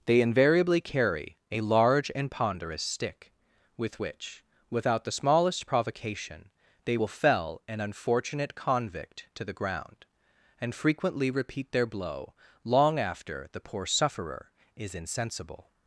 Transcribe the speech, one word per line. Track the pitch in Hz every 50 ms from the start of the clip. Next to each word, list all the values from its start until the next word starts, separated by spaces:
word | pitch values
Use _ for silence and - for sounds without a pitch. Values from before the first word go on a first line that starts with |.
| _
They | - 117 120
invariably | 117 117 110 127 135 147 160 175 180 175 170 170
carry | - - - 139 120 104 85 76 - - - _ _ _
a | 107 110
large | 110 107 110 113 113 123 135 147 139 - -
and | 139 139 135
ponderous | - - 123 107 95 87 82 82 80 78
stick, | - - - - 120 101 - _ - _ _ _ _ _ _ _ _ _ _
with | - 113 110 - -
which, | 107 80 - _ - - - - _ _ _ _ _ _
without | 120 117 - 127 117 113 _
the | -
smallest | - - - 139 151 165 175 185 180 - -
provocation, | - 139 120 117 117 - - - 110 104 - - - 78 80 - - _ _ _ _ _ _ _
they | - 120
will | 113 110
fell | 104 - - - 147 127 98 82 78 82 - _
an | - 113 107
unfortunate | 104 104 101 - - 127 120 120 - - - 143 143 143 -
convict | - - 143 131 123 120 107 85 80 - _ _ - - _ _
to | - 110
the | 98 92
ground, | - 101 95 90 82 - - - _ - _ _ _ _ _ _ _ _ _ _ _
and | 120 120 120
frequently | - - 156 156 - - 185 - 139 139 131
repeat | 127 135 127 - - 135 131 _
their | - 127 123
blow | 113 110 101 92 82 71 67 - - _ _ - - _ _ _
long | 117 120 135 143 151 160 147
after | 110 92 85 - - - 78 67 67 - -
the | 92
poor | _ - - 101 92
sufferer | - - - 156 147 - - 90 78 65 - - _ _ _ _ _ _
is | - 107 98 92
insensible. | 87 85 - - - 117 113 - - 90 76 - - - _ _ _ _